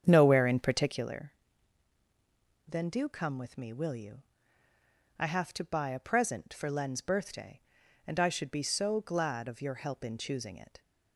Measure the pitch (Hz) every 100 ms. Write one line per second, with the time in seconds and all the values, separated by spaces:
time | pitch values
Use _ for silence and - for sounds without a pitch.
0 | - 170 143 135 123 123 - 127 147 -
1 | 120 120 143 _ _ _ _ _ _ _
2 | _ _ _ _ _ _ - 165 170 233
3 | 294 - 160 131 123 - 117 117 160 120
4 | 104 123 _ _ _ _ _ _ _ _
5 | _ - 156 180 175 - 170 160 143 131
6 | - 233 233 107 - - 151 143 139 131
7 | - 196 - - 101 - _ _ _ _
8 | - 160 175 - 139 151 139 - 202 214
9 | - 170 160 120 117 117 139 127 151 127
10 | 120 113 - 135 110 90 - - _ _
11 | _